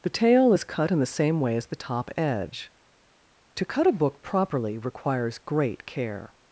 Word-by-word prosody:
The 180 - -1
tail 240 +3 +6
is 180 -4 +4
cut 155 +2 -2
in 175 - +3
the 130 - -2
same 155 0 +2
way 115 -3 0
as 115 - -4
the - - -8
top 120 -1 -6
edge. 135 - -3 0.8
To 190 - -2
cut 295 - 0
a 370 - +8
book 145 - -1
properly 140 - -1
requires 125 0 -4
great 145 -8 -2
care. 110 -7 -7
140 Hz, 185 wpm, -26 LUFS, 120-180 Hz, 0.8 s, a